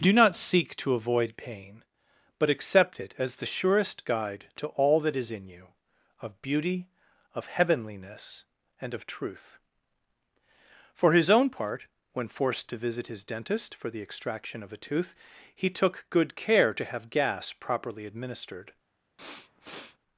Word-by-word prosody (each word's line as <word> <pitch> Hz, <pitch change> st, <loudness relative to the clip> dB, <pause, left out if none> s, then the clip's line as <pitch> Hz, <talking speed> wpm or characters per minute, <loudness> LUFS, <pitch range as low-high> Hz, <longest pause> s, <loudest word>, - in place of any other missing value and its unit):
Do 185 Hz, -, +7 dB
not 220 Hz, -4 st, +8 dB
seek 180 Hz, -1 st, +6 dB
to 130 Hz, -2 st, 0 dB
avoid 120 Hz, -1 st, -1 dB
pain, 105 Hz, -1 st, -14 dB, 0.6 s
but 155 Hz, -, +3 dB
accept 180 Hz, +5 st, +5 dB
it -, -, -10 dB
as 130 Hz, -1 st, -1 dB
the -, -, -8 dB
surest 195 Hz, +1 st, +1 dB
guide 105 Hz, -4 st, -4 dB
to 150 Hz, -, -6 dB
all 145 Hz, +3 st, +4 dB
that 155 Hz, -2 st, -1 dB
is 125 Hz, -3 st, -2 dB
in 105 Hz, -4 st, -9 dB
you 90 Hz, 0 st, -20 dB, 0.6 s
of 105 Hz, -4 st, -12 dB
beauty, 175 Hz, +6 st, -2 dB, 0.5 s
of -, -, -6 dB
heavenliness, 110 Hz, -, -2 dB, 0.4 s
and -, -, -7 dB
of -, -, -11 dB
truth." -, -, -10 dB, 1.4 s
For 170 Hz, -3 st, +5 dB
his 170 Hz, 0 st, +6 dB
own 240 Hz, +6 st, +7 dB
part, 105 Hz, -, -6 dB, 0.3 s
when 125 Hz, -2 st, -4 dB
forced 130 Hz, +2 st, -2 dB
to 120 Hz, -, -7 dB
visit 120 Hz, +1 st, -5 dB
his 110 Hz, -4 st, -10 dB
dentist 115 Hz, -, -3 dB
for -, -, -8 dB
the 110 Hz, -1 st, -9 dB
extraction 110 Hz, +2 st, -7 dB
of 100 Hz, 0 st, -15 dB
a -, -, -12 dB
tooth, 165 Hz, +10 st, -4 dB, 0.4 s
he 190 Hz, -, -1 dB
took 185 Hz, +1 st, -1 dB
good 165 Hz, -2 st, +1 dB
care 220 Hz, -1 st, +4 dB
to -, -, -5 dB
have 115 Hz, -2 st, -9 dB
gas -, -, 0 dB
properly 105 Hz, 0 st, -6 dB
administered. 120 Hz, +3 st, -9 dB
125 Hz, 150 wpm, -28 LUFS, 110-175 Hz, 1.4 s, not